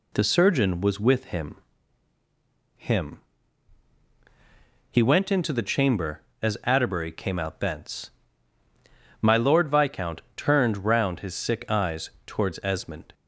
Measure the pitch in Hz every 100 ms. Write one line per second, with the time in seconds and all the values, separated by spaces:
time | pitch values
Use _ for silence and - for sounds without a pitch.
0 | _ - 104 - 190 156 98 87 101 98
1 | 110 127 - 87 76 - _ _ _ _
2 | _ _ _ _ _ _ _ _ - 104
3 | 76 82 _ _ _ _ _ - _ _
4 | _ _ _ _ _ _ _ _ _ -
5 | 113 165 190 190 165 123 101 - 135 107
6 | 80 78 _ _ 110 104 - 135 120 90
7 | 82 80 - 90 80 - 95 78 - -
8 | - _ _ _ _ _ _ _ _ _
9 | _ _ 110 113 120 165 156 147 143 -
10 | 87 82 _ - - 147 120 101 98 117
11 | 101 87 98 - - 113 - 107 90 80
12 | - _ - - 98 - 98 92 - 80
13 | - _